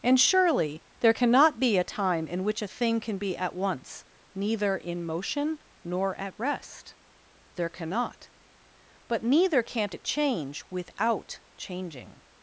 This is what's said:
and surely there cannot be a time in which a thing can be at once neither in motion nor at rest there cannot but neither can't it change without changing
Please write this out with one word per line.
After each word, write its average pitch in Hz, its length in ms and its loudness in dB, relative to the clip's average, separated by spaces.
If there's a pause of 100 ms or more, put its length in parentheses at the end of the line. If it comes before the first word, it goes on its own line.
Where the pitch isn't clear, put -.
and 254 160 6
surely 240 640 2 (160)
there 226 140 6
cannot 254 460 4
be 226 180 4
a 180 60 4
time 175 440 0
in 185 160 -4
which 208 180 -2
a 208 60 -4
thing 226 320 0
can 214 180 -4
be 190 200 -4
at 180 180 -4
once 180 500 -4 (280)
neither 202 440 0
in 175 280 -4
motion 285 540 -2 (240)
nor 185 320 -2
at 196 220 -8
rest - 580 -6 (600)
there 170 140 -2
cannot 185 600 -6 (800)
but 226 160 -2
neither 302 380 4
can't 214 340 -4
it - 120 -10
change 165 640 -2
without 185 720 -4 (160)
changing 160 640 -10 (220)